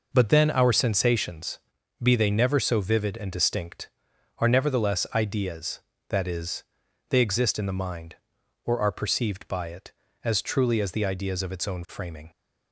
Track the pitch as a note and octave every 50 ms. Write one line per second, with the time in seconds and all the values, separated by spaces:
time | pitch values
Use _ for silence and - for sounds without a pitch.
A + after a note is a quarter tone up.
0 | _ _ - C3 A#2+ G#2 D3+ D3+ D#3 D3+ B2+ C3 B2+ B2+ A#2 - - A#2+ G#2+ -
1 | - B2 A#2+ A2 - - E2+ D#2+ D#2+ - - - _ _ _ _ _ _ _ _
2 | A#2+ A#2+ B2 G#2+ G#2+ G2+ G2+ G#2+ A#2+ B2+ C#3+ C#3 - - A#2+ G#2+ F#2+ F#2 A2+ A2
3 | G2+ G#2 G2 - G#2 F#2+ F2 F2+ - - - G#2 E2+ E2+ - - - - _ _
4 | _ _ _ _ _ _ _ - A#2+ A#2 B2 C3 C3 D3 C3 B2 G#2+ G2+ G2 -
5 | - - - A2+ A2 G2+ G2+ G#2 G2 F#2 E2 E2 E2 - - - _ _ _ _
6 | _ _ - G2 F2+ F2+ F2 E2+ E2 E2+ - - _ _ _ _ _ _ _ _
7 | _ _ - B2+ B2 G2+ G2 A#2 B2 - - - G2+ G2 F#2+ F#2+ F#2+ F#2 F2 E2+
8 | D#2+ D#2+ - _ _ _ _ _ _ _ _ _ _ - A#2+ A#2 G#2+ G#2 - -
9 | A2 - - - A#2+ G#2+ F#2+ - - _ F#2+ F2+ F2 E2+ E2+ F#2 _ - _ _
10 | _ _ _ _ - A#2+ A2 - - - - C#3 B2+ A#2+ A#2+ A2 G2+ F#2+ - A2
11 | G#2 G2 F#2+ F#2 G2 F#2+ F#2+ F#2 F#2+ F2 F#2 F2+ - G2+ F#2 F2+ E2+ - - -
12 | F#2+ F2 D#2+ D2+ D#2 E2 _ _ _ _ _ _ _ _